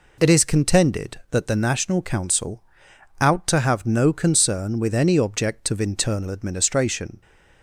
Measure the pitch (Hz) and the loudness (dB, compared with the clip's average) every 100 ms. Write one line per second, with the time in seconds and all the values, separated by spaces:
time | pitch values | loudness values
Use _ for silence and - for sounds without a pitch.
0 | _ - 151 165 - 151 143 185 165 95 | _ 0 4 4 4 2 4 4 4 0
1 | - - - 120 - 107 117 127 - 180 | -10 -14 -4 -4 0 0 0 -2 -2 -2
2 | 170 110 92 - 90 110 _ _ - - | -2 -4 -2 -4 -4 -12 _ _ -20 -20
3 | _ - 139 175 - 160 131 117 113 113 | _ 0 0 0 0 0 2 0 0 2
4 | 143 156 170 156 - 95 98 117 113 113 | 2 2 0 2 0 -2 -4 -2 0 2
5 | 160 170 107 104 110 - - 107 104 101 | 2 2 0 -2 -4 -4 -6 -2 -2 -2
6 | - 101 95 98 104 92 - 139 123 - | -2 -2 -6 -8 -8 -2 -2 0 -2 -4
7 | 92 - _ _ _ _ | -10 -14 _ _ _ _